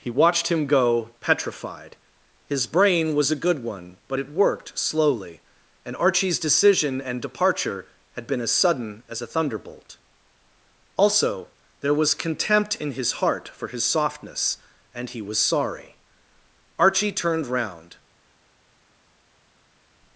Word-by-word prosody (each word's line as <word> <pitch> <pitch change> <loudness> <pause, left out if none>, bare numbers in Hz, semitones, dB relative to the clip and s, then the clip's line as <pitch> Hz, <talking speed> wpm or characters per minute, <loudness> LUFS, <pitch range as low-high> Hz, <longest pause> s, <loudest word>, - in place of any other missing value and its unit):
He - - -7
watched 170 +7 +3
him 165 -3 0
go, 120 -5 +2
petrified. - - -3 0.5
His 140 -3 0
brain 170 -2 +3
was 150 -1 +2
a 155 -2 -2
good 175 -7 0
one, 90 -5 -9
but 135 0 -3
it 135 +1 -5
worked 195 +7 0
slowly, 130 - 0 0.4
and 125 +1 -8
Archie's 185 -1 +2
decision 155 -3 +4
and 125 -2 -6
departure - - -1 0.3
had 120 - -10
been 135 +1 -2
as 115 - 0
sudden 120 - +1
as 115 0 -6
a 120 - -7
thunderbolt. 145 -5 -5 1.0
Also, - - +2 0.3
there 145 +1 +1
was 155 +1 +3
contempt 210 +6 0
in 150 -2 -5
his 125 -1 0
heart - - -1
for - - -9
his - - -4
softness, - - 0 0.4
and 120 0 -7
he 120 -1 -9
was 105 +1 -5
sorry. - - 0 0.8
Archie 195 +2 +4
turned 165 -6 -1
round 100 -10 -5
140 Hz, 130 wpm, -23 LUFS, 120-165 Hz, 1.0 s, decision